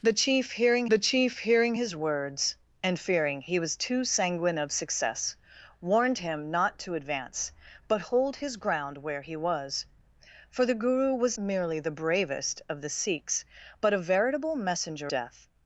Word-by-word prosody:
The 225 -2 +4
Chief 265 +1 +4
hearing 240 +1 +4
the 220 -2 +5
Chief 255 +2 +3
hearing 230 +1 +4
his 230 -6 -2
words 145 -3 -1 0.3
and 180 -2 +1
fearing 150 -7 0
he 180 +4 0
was 165 -2 -2
too 255 0 0
sanguine 175 -7 +2
of 145 -1 -2
success, - - -1 0.5
warned 235 +7 +3
him 155 -5 -5
not 170 +2 +1
to 180 -3 -6
advance, 135 - -4 0.3
but 215 -2 +2
hold 255 +2 +1
his 285 -5 -6
ground 145 -8 -2
where 145 0 -6
he 160 +3 -10
was, 155 -4 -2 0.6
for 250 - +2
the 255 - +3
Guru 255 +3 +2
was 245 -2 +1
merely 185 -5 -2
the 160 0 -4
bravest 160 -2 -1
of 155 -3 -6
the 150 0 -7
Sikhs, - - -1 0.4
but 215 -1 +4
a 205 - +4
veritable 250 - +1
messenger 170 - -3
death. 65 - -5
180 Hz, 165 wpm, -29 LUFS, 150-240 Hz, 0.6 s, the